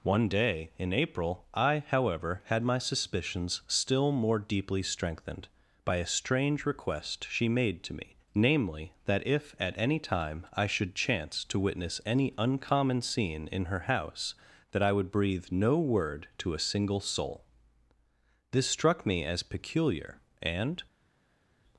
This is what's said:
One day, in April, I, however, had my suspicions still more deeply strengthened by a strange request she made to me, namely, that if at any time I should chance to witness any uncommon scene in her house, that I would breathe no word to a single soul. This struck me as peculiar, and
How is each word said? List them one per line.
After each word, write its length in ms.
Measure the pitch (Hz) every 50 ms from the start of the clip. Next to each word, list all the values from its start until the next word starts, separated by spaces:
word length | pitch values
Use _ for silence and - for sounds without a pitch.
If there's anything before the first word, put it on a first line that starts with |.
| -
One 240 | 92 98 107 117
day, 440 | 98 95 101 117 120 90 80 80 - - -
in 140 | 95 90 92
April, 520 | 120 165 170 - 90 85 85 90 - - - -
I, 300 | - 120 143 151 151 147
however, 540 | - 139 131 131 107 85 80 85 82 90 95 -
had 180 | - 113 113 117
my 160 | 123 123 127
suspicions 800 | - - - - - - - 92 85 - - 92 87 87 - - -
still 440 | - - - - - 131 135 139 147
more 280 | 143 127 110 110 113 110
deeply 420 | 104 - 104 98 98 - 98 98
strengthened 680 | 92 - - - - 85 80 - _ - - - - - _ _ _ _ _ _ _
by 120 | - 92
a 100 | 87 85
strange 580 | - - - - - 131 127 139 143 147 143 -
request 600 | 143 139 - - 98 78 76 - - - - - -
she 180 | - - 120
made 360 | 113 113 123 127 107 90 82 -
to 100 | - 76
me, 220 | 76 - - - - _ _ _
namely, 600 | 104 110 131 156 151 113 90 76 78 80 - - _ _
that 200 | - 101 98 -
if 280 | 123 139 147 - - - -
at 180 | 95 90 90
any 220 | 95 110 131 156 156
time 480 | - - - 87 80 76 78 80 - - -
I 120 | - 104
should 300 | 101 - - 104 92 -
chance 480 | - - - 120 87 76 - - - -
to 140 | - - 101
witness 420 | 95 98 - 85 87 85 - - -
any 300 | 104 117 135 139 123 - -
uncommon 640 | 110 127 135 135 - - 139 139 139 135 127 123 117
scene 440 | - - 127 107 85 78 78 78 -
in 140 | - 95 95
her 160 | 85 98 90
house, 520 | - - 131 104 76 - - - - - - - - - - - _ _
that 100 | - 101
I 100 | 101 101
would 200 | 101 101 95 92
breathe 400 | - 104 101 98 95 90 - -
no 260 | 92 92 104 117 143
word 500 | 170 165 135 117 101 82 76 73 73 - - _ -
to 160 | - 90 78
a 40 | 78
single 420 | - - - 101 101 98 101 98
soul. 420 | - - - - 76 65 - - - _ _ - _ _ _ _ _ _ _ _ _ _ _ _ _ _ _ _ _ _
This 160 | - 131 127 -
struck 360 | - - - 160 175 - -
me 200 | 110 92 87 71
as 180 | 76 87 87
peculiar, 760 | - - - 92 - - - 160 165 143 90 73 - - - - _ _ _ _
and 400 | - 85 85 90 110 139 180 - - _ _ _ _ _ _ _ _ _ _ _ _ _ _ _ _ _ _